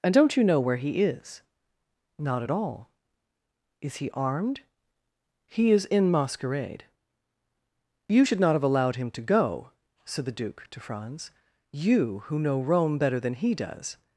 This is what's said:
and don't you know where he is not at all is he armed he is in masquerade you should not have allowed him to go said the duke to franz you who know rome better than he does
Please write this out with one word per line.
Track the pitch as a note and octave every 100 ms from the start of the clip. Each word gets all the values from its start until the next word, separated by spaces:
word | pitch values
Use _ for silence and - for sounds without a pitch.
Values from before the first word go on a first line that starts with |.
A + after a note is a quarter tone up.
and | F3+
don't | A3 D4+
you | C#4
know | G#3 D3+
where | B2 B2
he | C#3+ -
is | G3 - - - _ _ _ _ _ _ _ -
not | D3 B2
at | A#2
all | F3 G3 A2 A#2 _ _ _ _ _ _ _ _ _
is | C#3+ -
he | C#3
armed | - C3 C#3+ A3 C4+ _ _ _ _ _ _ _ _ _
he | - A3+
is | G#3 F#3+
in | G3+ F#3
masquerade | E3 C3+ - B2+ C#3 G#2+ - - _ _ _ _ _ _ _ _ _ _ _ -
you | A3
should | C4+ G3+
not | F3
have | D#3
allowed | C3+ C3+ B2+ B2
him | B2
to | -
go | A#2 G#3 C3+ D#2 - _ _ _ -
said | - B2+
the |
duke | A#2 A2 - -
to | -
franz | - G#2+ A2 D3+ - _ _ _ _
you | C#3+ F3+ B3 A#2 G2+ -
who | D3+
know | D3+ C3+
rome | C3 F3 D#3+ D3
better | C#3 B2
than | B2
he | B2 A3+
does | G#3+ F2 - - - _